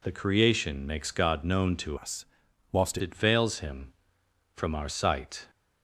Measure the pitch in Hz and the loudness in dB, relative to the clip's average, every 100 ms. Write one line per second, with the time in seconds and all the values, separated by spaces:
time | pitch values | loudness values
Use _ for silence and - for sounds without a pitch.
0 | 98 87 101 101 113 110 82 69 69 78 | -8 -4 2 6 6 4 -2 -6 -6 -6
1 | - - 85 78 85 95 95 85 - 71 | -6 2 2 2 0 2 2 0 -4 -8
2 | - - - _ _ _ _ 95 92 92 | -8 -12 -14 _ _ _ _ 0 0 -2
3 | 90 - 107 113 113 - 76 67 65 _ | -6 0 4 4 2 -2 -8 -10 -14 _
4 | _ _ _ _ _ - 85 76 71 - | _ _ _ _ _ -6 -4 -2 -4 0
5 | 95 69 64 - - _ _ _ | 0 0 -4 -16 -16 _ _ _